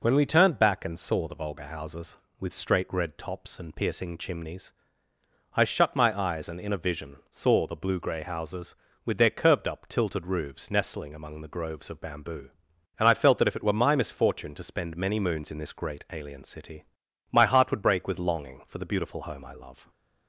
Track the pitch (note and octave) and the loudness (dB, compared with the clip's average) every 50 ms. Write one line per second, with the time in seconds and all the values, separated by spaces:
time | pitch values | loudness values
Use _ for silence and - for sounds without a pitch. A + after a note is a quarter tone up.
0 | - A#2 C3 D3 D3 - - D#3+ F#3 F#3+ C#3 G2+ A2 G#2 F#2+ - - F2 E2 D#2 | 4 4 4 4 4 4 6 6 6 6 6 4 4 4 4 0 -4 -6 -6 -6
1 | - - A2 F#2+ E2 D#2 - C#2+ D#2 D2+ D2+ C#2+ D2 C#2+ D#2+ D#2+ D2+ D2+ - E2+ | -2 0 0 0 0 -4 -6 -6 -6 -6 -6 -8 -10 -10 -8 -8 -8 -8 -8 -8
2 | E2 - - _ _ _ _ _ F#2+ F#2 - - - - G#2 F#2 F#2+ - - F#2 | -8 -8 -10 _ _ _ _ _ -6 -4 -4 -4 2 2 2 2 2 0 -2 -2
3 | F2 D#2+ - - - - F#2 - _ - - - F2 E2 - - G#2 F2+ E2 - | -2 -2 -4 -10 -8 -8 -8 -8 _ -12 -10 -8 -10 -10 -4 -2 -2 0 0 -2
4 | F#2 E2+ F2 E2 - - F2 E2+ E2 D#2 F2 F#2 - - _ _ _ _ _ _ | -4 -6 -6 -8 -6 -6 -6 -6 -6 -8 -8 -10 -12 -14 _ _ _ _ _ _
5 | _ _ _ _ _ _ _ _ _ _ _ - A#2 - - - F3 - - C#3+ | _ _ _ _ _ _ _ _ _ _ _ 2 2 2 4 2 2 2 4 4
6 | B2 A2+ G#2 G2+ G2 F2+ E2 D#2+ D2+ - E2+ F2 F#2+ G#2 G#2 F#2 E2 F2+ E2+ - | 4 4 4 2 0 0 -2 -2 -4 -6 -8 -6 -2 -2 -2 0 0 0 0 0
7 | - C#2 C#2+ - _ _ - - - B2+ A#2 G2 E2 D2 E2+ D#2 - F#2+ F#2+ F2+ | -6 -12 -14 -18 _ _ -16 0 4 4 4 4 2 0 -6 -4 -2 -2 -2 0
8 | - F2 E2 D#2+ D2+ F2+ F2 E2 E2 E2 F#2 F2+ E2+ - - _ _ _ _ _ | -2 -4 -4 -4 -6 -6 -6 -6 -6 -6 -6 -8 -8 -10 -14 _ _ _ _ _
9 | _ A2+ G#2+ F#2+ A#2 A2 - - - E3 D3+ G#2+ - F2+ D#2 _ - _ - - | _ -6 2 4 4 4 4 4 4 4 4 4 2 -6 -6 _ -14 _ -2 0
10 | A2+ G2+ - G2 E2 F2+ F#2 F2 D2+ C#2+ C2+ - - - G2+ G2+ G2 - - G#2 | 0 0 -2 -4 -2 -2 -2 -2 -2 -4 -8 -10 -8 0 0 0 0 0 -6 -6
11 | E2+ D2 C#2+ D#2 D2+ D2+ D2+ D#2 D#2 D#2 - F2 E2 D#2+ D#2+ D2+ - - E2 - | -8 -8 -10 -12 -10 -10 -10 -10 -12 -8 -6 -6 -4 -4 -6 -8 -8 -12 -10 -10
12 | - D#2+ D2 D2 D2 E2+ E2 D2 C2+ - _ _ _ _ _ _ _ _ _ - | -10 -10 -10 -10 -8 -8 -8 -8 -10 -14 _ _ _ _ _ _ _ _ _ 4
13 | A2 A#2 A2+ - - C#3+ B2 - A#2 G#2+ - - - G#2+ G2+ G#2+ A#2+ C#3 D3+ C#3 | 4 4 6 6 6 6 6 6 2 2 2 0 0 0 2 4 4 4 4 2
14 | A2+ - - - A#2 G#2 F#2+ - - D#2 D2 - F2+ - _ - F2 E2+ D#2+ E2+ | 0 -2 0 2 2 2 2 0 -8 -10 -8 -8 -8 -6 _ -4 -6 -4 -4 -2
15 | F#2 G2 G#2+ A2 G2 F2 E2 D#2 D2+ - D#2 D2+ D#2 - - - F2 D#2 D2+ D2+ | -2 0 0 0 0 0 0 -2 -4 -6 -6 -6 -6 -8 -6 -6 -6 -6 -6 -8
16 | - - - D#2 D2 D2 C#2+ C#2+ - - - - - - D#2+ D2+ _ _ _ _ | -12 -12 -10 -10 -10 -10 -12 -12 -12 -12 -12 -12 -12 -12 -14 -14 _ _ _ _
17 | _ _ _ _ _ _ - A#2 A#2 G2+ B2+ C3 C3 - - G#2+ G2 A2 G2 F#2 | _ _ _ _ _ _ 4 4 4 6 6 4 4 4 0 0 2 2 2 2
18 | - - F2+ F2+ F2+ F2 E2+ D#2+ C#2+ C2+ C2 - - _ - F#2 F#2 E2+ G#2 F#2 | 0 -4 -4 0 0 0 0 -2 -4 -10 -14 -18 -20 _ -10 -10 -6 -2 -2 -2
19 | E2+ - - D#2+ D2+ E2 D2+ C#2 C2+ C2+ C2+ B1+ C2 C2 C2 - - _ _ _ | -2 -4 -6 -10 -8 -8 -10 -10 -12 -14 -16 -16 -16 -18 -18 -20 -20 _ _ _
20 | _ _ _ _ _ | _ _ _ _ _